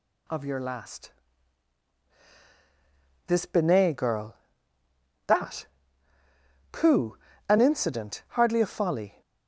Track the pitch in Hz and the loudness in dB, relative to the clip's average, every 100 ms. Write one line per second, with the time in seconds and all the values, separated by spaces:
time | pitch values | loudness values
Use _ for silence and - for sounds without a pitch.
0 | _ _ _ 156 139 135 127 123 101 - | _ _ _ -8 -6 -6 -6 -8 -12 -18
1 | - _ _ _ _ _ _ _ _ _ | -20 _ _ _ _ _ _ _ _ _
2 | _ _ _ - _ _ _ _ _ _ | _ _ _ -20 _ _ _ _ _ _
3 | _ _ - 175 - 180 160 185 185 139 | _ _ -2 -2 2 2 4 4 4 0
4 | 123 110 107 - _ _ _ _ _ _ | -2 -2 -6 -18 _ _ _ _ _ _
5 | _ _ - 349 - - - _ _ _ | _ _ 0 0 0 -14 -18 _ _ _
6 | _ _ _ _ _ _ _ - 330 247 | _ _ _ _ _ _ _ 0 2 4
7 | 113 - _ _ - 214 262 302 170 120 | 0 -10 _ _ 0 4 4 2 -4 -6
8 | 104 - _ - 233 226 214 - 196 127 | -8 -14 _ 0 0 2 -2 -2 -4 -4
9 | 104 _ _ _ | -8 _ _ _